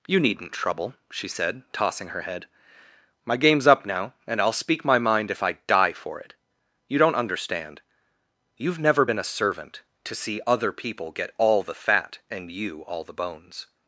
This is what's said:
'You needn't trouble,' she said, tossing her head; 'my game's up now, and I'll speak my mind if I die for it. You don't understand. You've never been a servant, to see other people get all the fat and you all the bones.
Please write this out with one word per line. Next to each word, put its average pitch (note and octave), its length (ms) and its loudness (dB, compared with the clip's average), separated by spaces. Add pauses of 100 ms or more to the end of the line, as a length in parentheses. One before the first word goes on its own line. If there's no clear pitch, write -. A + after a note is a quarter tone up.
'You F#3 120 4
needn't G#2 320 0
trouble,' F2 440 -4 (160)
she - 160 -8
said, F2+ 360 -4 (100)
tossing F#2+ 360 -2
her F2 120 -8
head; F2 240 -10 (800)
'my A#2+ 120 0
game's D3 300 6
up C#3 180 8
now, G2+ 280 -4 (120)
and A2 160 -2
I'll G#2 100 4
speak - 320 -4
my C3+ 140 4
mind A2 340 2
if G2 120 -4
I F2+ 140 -2 (100)
die F#2+ 260 4
for - 260 -12
it. - 140 -18 (540)
You C3+ 100 -4
don't D#3 180 4
understand. F2 640 -6 (760)
You've E3 220 -4
never D3+ 260 4
been A#2 160 2
a F#2 40 -4
servant, E2 600 -4 (220)
to - 100 -10
see G#2+ 320 -6
other A#2 260 2
people F#2 380 -8
get - 260 -8
all A2 260 6
the - 120 -8
fat - 440 0 (100)
and F#2 220 -8
you F2+ 320 -8
all E2 220 -8
the E2+ 80 -14
bones. F2 540 -10 (200)